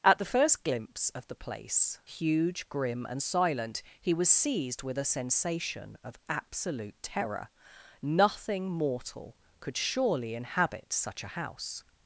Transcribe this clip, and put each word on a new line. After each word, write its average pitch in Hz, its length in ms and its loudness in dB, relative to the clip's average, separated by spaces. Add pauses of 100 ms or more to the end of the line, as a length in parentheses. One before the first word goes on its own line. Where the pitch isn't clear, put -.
At 190 140 8
the 202 80 -6
first 277 380 4
glimpse - 480 -2
of - 160 -10
the 123 80 -8
place, - 680 -4
huge, 165 640 0
grim, 123 380 -2
and 131 160 -4
silent, 139 600 0 (160)
he - 140 2
was 170 160 4
seized 160 540 2
with 131 160 -2
a 139 60 -2
sensation 127 1000 -2
of 120 140 -12 (100)
absolute 131 760 -6
terror. 104 460 -4 (540)
Nothing 190 680 2
mortal 147 640 -2 (260)
could - 180 -6
surely 147 560 0
inhabit 120 580 -2
such - 320 -4
a - 100 -12
house. - 500 -8 (220)